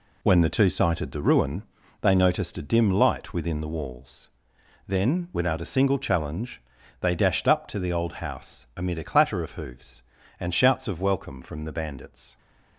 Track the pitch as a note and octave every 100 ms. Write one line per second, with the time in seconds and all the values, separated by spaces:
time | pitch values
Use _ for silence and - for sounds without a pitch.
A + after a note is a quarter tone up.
0 | _ _ A2 F2+ E2 - G2 - E2+ E2
1 | C#2+ D2 F#2 D3+ C#2+ D#2+ - _ _ _
2 | G2+ F#2+ F#2 F2+ F2+ - C#2+ A2+ A2 F#2+
3 | B2 C#2 - F2 E2 D2+ D#2 D#2+ C#2 B1
4 | C2 - - _ _ _ _ _ - F#2+
5 | G#2+ F3+ F3 F2 E2+ D#2+ D#2 C3 C3+ C3+
6 | - F2 D2+ E2 B2 - _ _ - _
7 | F2+ F2 G2 - A#2+ D#3 - G#2 F2+ F2
8 | E2+ - D#2 C2 - - - - F2+ E2
9 | D#2 D3 D#3 G2 D#2+ - C#2+ B1 - -
10 | _ _ _ _ F2 - B2+ A2+ - E2+
11 | G2 G2 - C#2+ D2+ D#2 D#2 D#2 D#2 C2+
12 | - - - - _ _ _